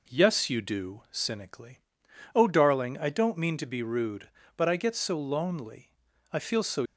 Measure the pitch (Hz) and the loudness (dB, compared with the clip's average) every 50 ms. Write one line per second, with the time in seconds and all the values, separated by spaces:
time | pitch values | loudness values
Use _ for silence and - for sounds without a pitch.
0 | _ _ 127 131 180 220 - - - - 131 117 104 107 104 101 92 92 98 110 | _ _ 4 4 6 6 6 2 -2 0 -2 -2 -2 -2 -4 -4 -4 -6 -10 -14
1 | - _ - - - - 113 101 98 92 - - 117 120 131 _ _ _ _ _ | -18 _ -8 -6 -6 -6 -6 -8 -10 -16 -18 -20 -20 -20 -20 _ _ _ _ _
2 | _ _ - - - - _ 233 233 214 160 170 147 147 139 131 127 123 135 - | _ _ -20 -20 -20 0 _ 4 4 6 6 6 6 6 6 4 0 -4 -6 -4
3 | 156 147 147 226 226 226 202 165 165 170 160 - 156 123 127 123 117 113 117 120 | -6 -4 0 2 0 0 0 -2 -2 -2 -2 -4 -6 -6 -4 -6 -4 -2 -2 -2
4 | 117 110 104 98 - _ _ _ _ _ _ - 170 165 180 175 226 233 226 - | -2 -2 -4 -8 -12 _ _ _ _ _ _ -2 0 0 0 0 -2 -4 -4 -4
5 | - - 180 151 143 135 139 151 170 185 180 156 117 110 117 127 - _ _ _ | -4 -4 -4 -4 -2 -2 -2 -2 -2 -2 -4 -6 -8 -12 -14 -18 -20 _ _ _
6 | _ _ _ _ _ _ - 151 - - 226 226 208 - - 151 151 - _ | _ _ _ _ _ _ -6 -6 -4 0 -2 -2 0 0 -2 -2 -2 -2 _